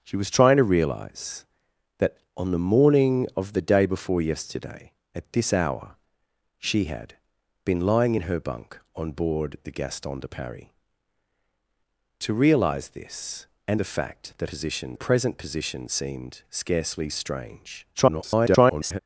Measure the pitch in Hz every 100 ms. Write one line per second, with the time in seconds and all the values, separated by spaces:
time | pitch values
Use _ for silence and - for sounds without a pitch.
0 | - 98 98 - 127 139 113 87 78 55
1 | 50 - - - _ _ _ _ _ _
2 | 98 _ _ - 92 85 90 113 147 143
3 | 135 127 - - 98 101 85 101 98 92
4 | - 90 80 76 - - - - - _
5 | _ 87 - 117 110 95 80 58 52 -
6 | _ _ _ _ _ _ - 107 80 62
7 | - - _ _ _ _ - 90 92 113
8 | 120 110 85 85 69 60 53 - _ -
9 | 82 73 82 78 76 - 76 69 69 -
10 | 71 67 65 - 62 57 - _ _ _
11 | _ _ _ _ _ _ _ _ _ _
12 | _ _ - 110 147 147 87 71 - -
13 | - - - - - _ - 107 95 -
14 | 67 - - - 82 71 78 - 65 62
15 | - 123 120 - 76 76 - 67 62 -
16 | 69 65 64 - _ - - 85 78 -
17 | 76 - - 69 57 55 - - - -
18 | 131 80 - 110 117 92 127 76 - 95